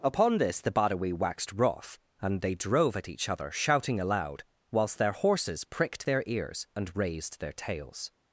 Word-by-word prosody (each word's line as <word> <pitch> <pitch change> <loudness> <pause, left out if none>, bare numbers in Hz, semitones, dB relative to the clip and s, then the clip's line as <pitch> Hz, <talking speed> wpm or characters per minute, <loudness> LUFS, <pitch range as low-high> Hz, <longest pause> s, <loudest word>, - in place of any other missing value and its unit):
Upon 215 - +4
this - - +2
the - - 0
Badawi 95 -3 +2
waxed 85 - -2
wroth - - 0 0.2
and 95 -1 -1
they 95 -2 -1
drove 85 - +3
at - - -6
each - - -3
other, 70 0 -4
shouting 135 -6 +3
aloud, 90 -7 -2 0.3
whilst 110 -2 +2
their 105 -2 +3
horses 195 - +2
pricked 165 -1 -3
their 135 -2 +2
ears 115 -1 -3
and 100 -3 -5
raised 85 -6 -3
their - - -7
tails. 75 -2 -6
105 Hz, 175 wpm, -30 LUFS, 90-135 Hz, 0.3 s, Upon